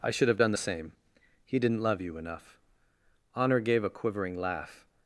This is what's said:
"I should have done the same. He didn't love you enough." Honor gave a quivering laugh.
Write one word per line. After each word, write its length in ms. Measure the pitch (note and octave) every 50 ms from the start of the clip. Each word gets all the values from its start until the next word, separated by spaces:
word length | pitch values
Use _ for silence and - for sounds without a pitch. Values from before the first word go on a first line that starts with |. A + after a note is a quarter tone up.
| -
"I 60 | A#2
should 200 | A2 - C#3 A#2+
have 100 | A2
done 160 | G2 A#2 A2
the 60 | G#2
same. 360 | - - G2+ F#2 E2 D#2+ E2 - _ _ _ _ _ _ _ _ _
He 160 | _ _ - C3
didn't 220 | A#2+ A#2 A#2 G#2+
love 220 | A2 A2 G#2+ F2+
you 160 | F#2 F2 D#2+ D#2+
enough." 420 | D#2+ E2 E2 D#2+ - - - _ _ _ _ _ _ _ _ _ _ _ _ _ _ _ _
Honor 260 | B2 B2+ B2+ C3 B2
gave 220 | A2 A#2+ A#2 A#2
a 60 | G#2 F#2+
quivering 480 | - - - A2+ G2+ G#2 F#2+ F2+ F2+
laugh. 500 | F2+ F#2 F2+ F2+ D#2+ D#2 - - - - _ _ _ _